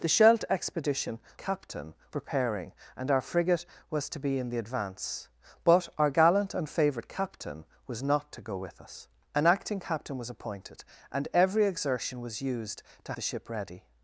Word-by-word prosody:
The - - +1
Scheldt 220 +7 +8
expedition 145 -10 -1 0.2
captain 80 - -6
preparing, 120 -8 -2 0.2
and 130 +2 -5
our 135 -2 +5
frigate 175 +3 +1 0.2
was 150 -4 -2
to 155 - -6
be 135 -1 0
in 125 -2 -3
the 120 - -4
advance; 105 -4 -4 0.3
but 170 +1 +7
our 150 -1 +4
gallant 175 +7 +6
and 155 -4 -2
favourite 145 -8 +1
captain 80 - -6 0.2
was 125 -1 -6
not 145 +1 +1
to - - -11
go 105 -2 -6
with 95 -1 -10
us; - - -14 0.3
an 145 +3 +3
acting 195 +3 +4
captain 155 -6 -4
was 120 -1 -6
appointed, 105 -5 -10 0.3
and 140 +1 -2
every 190 +4 +5
exertion 135 -8 -1
was 120 -1 -6
used 120 -6 -4 0.2
to - - -5
the - - -8
ship - - -4
ready. 100 -5 -7
140 Hz, 170 wpm, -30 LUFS, 115-170 Hz, 0.3 s, Scheldt